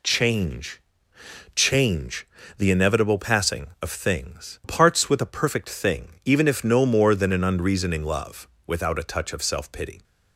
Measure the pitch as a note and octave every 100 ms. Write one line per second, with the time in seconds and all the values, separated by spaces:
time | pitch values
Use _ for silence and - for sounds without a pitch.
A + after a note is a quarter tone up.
0 | - - A#2+ A2+ E2 B1 - - _ _
1 | _ - - - - - - C3+ B2+ E2
2 | B1 - - - - - G2 F#2 G2 A2
3 | G#2+ G#2 - A2 - B1 C#2+ - - -
4 | - D#2+ - - - - - - E3 -
5 | - C#3 - - - - - - G2+ D2+
6 | - - - C#3+ D3+ B2+ A2 A#2+ C3 A2
7 | G#2+ G2 F#2+ F#2 F#2 F#2 F2+ F#2+ F2+ D#2+
8 | D#2 D2+ - - - _ - E2+ E2 E2
9 | - E2 - D2 - D2+ - - D#2+ -
10 | _ _ _